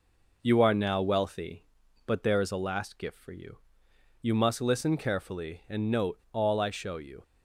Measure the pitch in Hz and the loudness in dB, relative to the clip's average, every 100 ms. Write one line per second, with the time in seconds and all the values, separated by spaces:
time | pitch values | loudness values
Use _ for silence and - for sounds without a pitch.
0 | _ _ _ _ 120 117 113 104 101 98 | _ _ _ _ 2 6 6 4 2 0
1 | 95 98 98 - 85 - _ _ _ _ | 2 2 0 -6 -12 -12 _ _ _ _
2 | - 110 113 101 98 95 95 95 - - | -4 -2 2 2 0 -4 -4 -4 -8 -10
3 | 80 - - 90 82 - _ _ _ _ | -10 -10 -18 -16 -16 -20 _ _ _ _
4 | _ _ 117 110 113 - 123 123 156 156 | _ _ 0 4 2 2 0 0 0 0
5 | 120 95 - 92 80 80 - 107 107 117 | 0 -2 -4 -8 -8 -12 -8 -4 0 0
6 | 95 - _ 113 107 107 104 - 101 82 | -2 -4 _ 0 2 2 -2 -4 -8 -10
7 | 71 65 - _ | -12 -18 -20 _